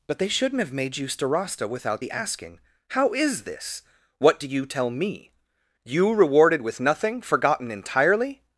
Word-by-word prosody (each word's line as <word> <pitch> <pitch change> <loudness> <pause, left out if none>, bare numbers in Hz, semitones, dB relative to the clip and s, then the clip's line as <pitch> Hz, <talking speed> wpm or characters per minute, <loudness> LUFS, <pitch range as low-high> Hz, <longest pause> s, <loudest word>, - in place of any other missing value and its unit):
"But 150 - -5
they 190 - 0
shouldn't 260 +6 0
have 175 - -3
made 135 0 -4
you 135 -1 -5
starosta 150 +8 -2
without 125 0 -5
the - - -9
asking. 85 0 -6 0.3
How 265 +1 +1
is 295 -1 0
this? 460 +1 -9 0.4
What - - +6
do 145 - -8
you 135 0 -4
tell 125 -3 -3
me? 185 +11 -6 0.5
You 180 - +2
rewarded 160 -4 +6
with 115 +2 -6
nothing, 220 - 0
forgotten 145 - +1
entirely? 200 - +1
150 Hz, 170 wpm, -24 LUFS, 130-220 Hz, 0.5 s, What